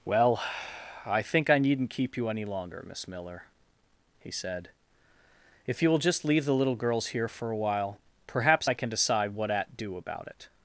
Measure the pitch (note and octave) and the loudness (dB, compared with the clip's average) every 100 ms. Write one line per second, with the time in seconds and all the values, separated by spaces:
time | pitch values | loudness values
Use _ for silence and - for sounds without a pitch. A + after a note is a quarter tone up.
0 | - G#2+ A#2+ A2+ - - - - - - | 2 4 4 4 -4 -8 -10 -14 -16 -14
1 | A2+ G#2+ - E3 D3 C#3+ C#3 C3+ B2+ - | -2 -2 2 0 4 4 4 2 0 -2
2 | B2+ - A2+ A2 G#2 F#2+ F2+ F2+ F2+ F2+ | -4 -2 -2 -2 -4 -6 -6 -12 -12 -12
3 | - F2+ F2 F2 - _ _ _ _ _ | -10 -10 -10 -12 -16 _ _ _ _ _
4 | _ _ - - F#2+ F2+ F2 _ _ _ | _ _ -10 -8 -6 -6 -8 _ _ _
5 | _ _ _ _ _ _ - A#2+ E3 D#3+ | _ _ _ _ _ _ -6 2 4 4
6 | E3 - D3+ D3+ C#3 C3+ C3+ A#2 A#2+ A#2 | 4 0 2 2 4 4 4 2 0 0
7 | - B2 A2+ - A#2 A2 G#2+ G#2 G2+ G#2 | 0 -2 -2 -4 -4 -2 0 0 -2 -6
8 | _ _ - C3 C3+ D#3 - B2+ A#2+ A2 | _ _ -4 0 4 4 2 -2 -2 0
9 | - A2 G#2 G#2 G#2+ G#2 F#2+ B2 G#2+ F2+ | 2 2 0 -2 -2 0 -2 -8 -8 -8
10 | - E2 - - - _ | -8 -10 -12 -16 -20 _